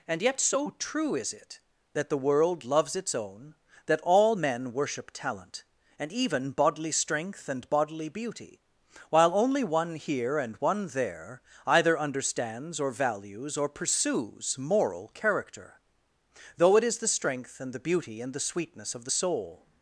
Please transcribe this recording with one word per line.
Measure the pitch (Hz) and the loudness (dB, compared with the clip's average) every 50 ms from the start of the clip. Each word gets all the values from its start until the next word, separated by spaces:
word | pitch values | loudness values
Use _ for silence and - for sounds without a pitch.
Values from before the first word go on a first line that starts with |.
| _ | _
And | - 165 165 | -6 -6 0
yet | 190 247 269 - | 0 0 0 2
so | - - - 277 294 294 - _ | 0 2 2 0 -2 -2 -6 _
true | - - - 302 320 285 185 | -10 -6 -4 -2 -2 0 -2
is | 131 104 - - | -2 -4 -6 -8
it | 101 - _ - - _ _ _ _ _ _ _ | -10 -16 _ -20 -20 _ _ _ _ _ _ _
that | 151 143 _ | -4 -2 _
the | 156 | -2
world | 139 131 143 143 147 160 175 180 160 113 | 0 2 4 4 6 4 4 2 -4 -4
loves | 120 139 156 156 147 - | 2 2 2 2 2 -4
its | 190 185 - - | -6 -4 -4 -4
own, | 123 107 95 95 104 135 151 156 _ _ _ - - _ | -4 -4 -6 -12 -16 -20 -20 -20 _ _ _ -20 -16 _
that | - 156 156 - | 0 0 2 4
all | 170 175 202 214 220 226 | 6 6 8 8 6 4
men | 190 156 139 123 117 131 127 113 | 2 0 0 0 -2 -6 -4 -2
worship | 131 143 135 - 131 - - _ | -2 -2 -2 -4 -10 -12 -12 _
talent, | - - 139 113 95 90 - - - _ _ _ _ _ _ _ - | -8 -6 -6 -6 -6 -10 -16 -18 -18 _ _ _ _ _ _ _ -10
and | 147 151 | -10 -6
even | 190 247 262 226 156 127 131 139 | -2 -2 0 0 0 0 -2 -2
bodily | 123 - 143 160 156 156 160 160 | 2 4 4 4 4 2 -4 -2
strength | 143 - - - 160 151 160 196 196 - - - | 0 -2 0 0 -2 -2 -2 -6 -12 -12 -8 -8
and | 135 127 123 _ | -8 -8 -2 _
bodily | 151 147 151 147 160 160 156 156 | 2 2 2 2 -2 -8 -8 -8
beauty, | 139 208 233 226 - - 98 85 - _ _ _ _ _ _ _ _ - - _ | -8 -6 -8 -6 -8 -10 -16 -18 -20 _ _ _ _ _ _ _ _ -20 -6 _
while | - 160 165 170 175 | 6 6 6 8 6
only | 202 226 262 269 285 247 | 4 4 4 2 0 0
one | 170 151 160 165 170 165 | 2 2 0 0 0 -6
here | 147 - - 147 127 117 123 147 156 | -8 -4 -2 -2 0 0 0 0 -2
and | 131 113 107 | -2 -4 -4
one | - 139 156 190 208 202 160 | 0 0 0 0 0 -4 -4
there | 113 135 123 101 85 82 80 98 127 - _ _ - - - | -2 -2 -2 -2 -4 -10 -14 -16 -16 -18 _ _ -20 -8 2
either | 127 143 170 165 165 165 143 | 4 6 6 6 6 2 2
understands | 151 147 131 139 - - - - 123 113 110 120 143 170 165 151 | 0 -4 -4 -4 -4 -4 -4 -4 -4 -4 -6 -8 -10 -10 -6 -4
or | 143 135 | -4 -4
values | 120 110 139 123 110 101 101 101 98 107 135 151 139 147 | -2 0 0 0 0 -4 -10 -12 -12 -10 -10 -8 -4 -4
or | 143 143 | -4 -4
pursues | _ - 175 - - - - 294 277 175 117 101 101 101 - - - - | _ -6 -4 -2 0 0 0 0 0 -2 -2 -4 -10 -10 -8 -8 -6 -6
moral | 131 147 190 214 160 107 87 87 101 - _ | -2 0 2 2 2 2 -2 -6 -12 -14 _
character, | - - 214 190 139 107 - - 107 90 - - _ _ _ _ _ _ _ _ _ _ _ _ - - - _ | -2 0 0 0 0 -4 -6 -16 -20 -20 -20 -20 _ _ _ _ _ _ _ _ _ _ _ _ -20 -20 -20 _
though | - 170 185 202 | 4 6 6 8
it | 220 233 | 6 4
is | 240 220 - | 2 -2 -2
the | 226 214 | -2 -2
strength | - - - 156 131 127 120 - - - | -2 0 -2 -4 -4 -4 -8 -14 -14 -12
and | 135 131 123 | -10 -8 -8
the | 123 | -6
beauty | _ 160 175 175 - 120 110 110 | _ 0 0 0 -2 -4 -12 -10
and | 120 135 127 | -10 -8 -6
the | 143 | -6
sweetness | - - - 180 160 - _ 110 104 - - | -6 -4 -4 -6 -6 -6 _ -12 -12 -10 -10
of | 127 117 | -10 -4
the | 131 | -4
soul. | - - 190 180 165 123 95 85 85 - _ _ _ _ | -2 0 0 0 0 -2 -4 -8 -12 -18 _ _ _ _